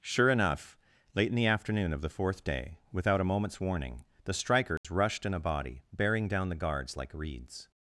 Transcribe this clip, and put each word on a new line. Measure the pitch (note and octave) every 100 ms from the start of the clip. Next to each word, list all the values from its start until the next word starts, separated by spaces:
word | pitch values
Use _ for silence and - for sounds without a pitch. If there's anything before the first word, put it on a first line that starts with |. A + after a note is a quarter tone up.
Sure | - - B2+
enough, | B2 F#2+ D2 - - _ _ _
late | - A2
in |
the | A#2+
afternoon | A2+ A2 - G#2+ F2+
of | D2
the | D#2
fourth | - F#2+ F#2+
day, | - C2+ B1+ E2 _
without | - G2+ G2
a |
moment's | F#2 G2+ G#2 -
warning, | F#2 F2+ C2 A#1+ - _
the | -
strikers | F2+ - B2 B2+ D#2+ -
rushed | F2 G#2 - G2+
in |
a | F#2
body, | E2 D2+ C2 C2 _
bearing | - G2+ A2 G#2
down | G2 F#2+
the |
guards | E2 E2+ C#2+ B1+ -
like | C2
reeds. | D2+ D#2 B1+ A#1+ - - _